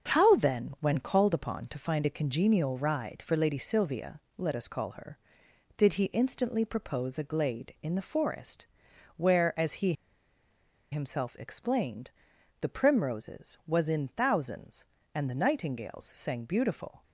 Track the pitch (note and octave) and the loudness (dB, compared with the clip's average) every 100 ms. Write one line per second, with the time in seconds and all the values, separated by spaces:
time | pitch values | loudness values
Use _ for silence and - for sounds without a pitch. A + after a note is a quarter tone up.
0 | - D4+ G#4 E4 D3 B2 B2 - D3 C3+ | 2 6 8 8 6 0 -6 -2 0 0
1 | - F#3+ G3+ C3+ - - A#2+ C#3+ - D#3 | 2 4 4 2 -2 -6 -8 -8 -2 0
2 | D3 - D3 C#3 G#3 G#3 C#3 B2+ D3 D3 | 0 0 -2 2 4 4 2 0 -2 -2
3 | A2+ - - D#3+ D#3 C#3+ - A3 F3 B2 | -4 -10 -2 2 2 0 0 0 0 -2
4 | - - _ - F3+ B2 - - G2 - | -6 -12 _ -6 -4 -4 -4 -4 -6 -8
5 | - D3 _ _ _ _ _ - G#3 G3 | -16 -18 _ _ _ _ _ 2 2 4
6 | G3 - B3+ - B3 A3+ A3+ A3 - C3 | 0 2 0 0 -2 -2 -2 -4 -4 -4
7 | B2+ B2+ D3 D#3 D3 A#2 B2+ - D#3 F#3 | -2 -4 -4 0 0 -2 -10 -10 -4 -4
8 | - D#4 C4+ - - - - _ _ - | -2 -2 -2 -4 -8 -8 -12 _ _ -20
9 | - - F3+ F3+ E3+ - D#3+ - F#3+ D3+ | -20 0 4 4 2 0 -2 0 -2 -2
10 | _ _ _ _ _ _ _ _ _ D3 | _ _ _ _ _ _ _ _ _ -6
11 | C#3 D3 B2 - A2+ - - C4 C#3 G#2 | -4 -2 -4 -8 -10 -6 -2 -2 -2 -8
12 | - _ _ _ _ _ D#3 - C4+ C4+ | -14 _ _ _ _ _ -8 2 4 4
13 | C#3 A2 - - - - - E3 D#3 D#3 | 0 -2 -8 -12 -14 -14 0 0 2 0
14 | C#3 - C4 G3 B2 G#2 - - - _ | -2 0 2 2 -2 -10 -12 -16 -16 _
15 | _ D3+ C#3 B2+ G#3+ D4+ D3+ A#2+ G#2+ - | _ -4 -2 2 0 0 -4 -6 -8 -8
16 | - - - B2 A#2 G3+ B3+ - - - | -8 -4 -4 -6 -2 0 0 -2 -12 -16
17 | _ | _